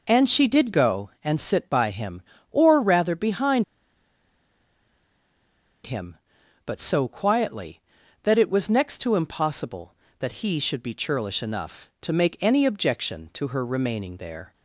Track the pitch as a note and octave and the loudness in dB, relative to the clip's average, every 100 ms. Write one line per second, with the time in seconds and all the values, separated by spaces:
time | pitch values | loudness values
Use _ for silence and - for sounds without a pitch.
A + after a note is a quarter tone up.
0 | - A#3+ C4 - C4+ C#4+ B3+ F3 B2 G2 | 4 4 4 4 4 4 4 4 2 2
1 | G2+ _ D3+ D#3 - C#3+ - C3 A2 G2 | -8 _ -2 -2 0 -2 0 0 0 -2
2 | G#2 F2 _ _ _ - D#4+ D4+ G3+ F3 | -8 -10 _ _ _ 4 6 6 4 4
3 | E3+ E3 A3 G3 C#4 C4 G#3 _ _ _ | 2 -2 -2 0 0 0 0 _ _ _
4 | _ _ _ _ _ _ _ _ _ _ | _ _ _ _ _ _ _ _ _ _
5 | _ _ _ _ _ _ _ _ - A#2 | _ _ _ _ _ _ _ _ -10 -8
6 | F2 F2 _ _ _ _ - G#2+ - D#3 | -8 -16 _ _ _ _ -10 -10 -2 -2
7 | B2+ - G3+ A3+ A#3 A2+ E2+ - _ _ | -2 -2 0 0 -2 -6 -12 -16 _ _
8 | _ _ - A3 G#3+ G3 F#3+ A#3 C#4+ - | _ _ 2 4 4 0 2 0 0 -4
9 | B3 G3+ D#3+ - D#3 - C3 F2+ E2+ _ | -2 0 -2 -2 -4 -2 -10 -10 -14 _
10 | _ _ B2+ - A3 D#3+ - C3 B2 G#2+ | _ _ -8 -6 -4 -2 -4 -4 -6 -8
11 | - C#3 G2+ - A2 G#2+ E2 - - _ | -4 -2 -2 -4 -4 -6 -8 -14 -20 _
12 | - E3 F3 - G3+ C#4 C#4 G#3 D3+ A#2 | -2 0 0 0 0 2 2 0 -2 0
13 | - E2 D#2+ - C#3 C3 A#2+ C3 B2+ A2 | -6 -8 -12 -8 -6 -4 -4 -2 -2 -4
14 | F#2+ F#2 F2 D#2+ F#2+ _ | -6 -10 -10 -12 -14 _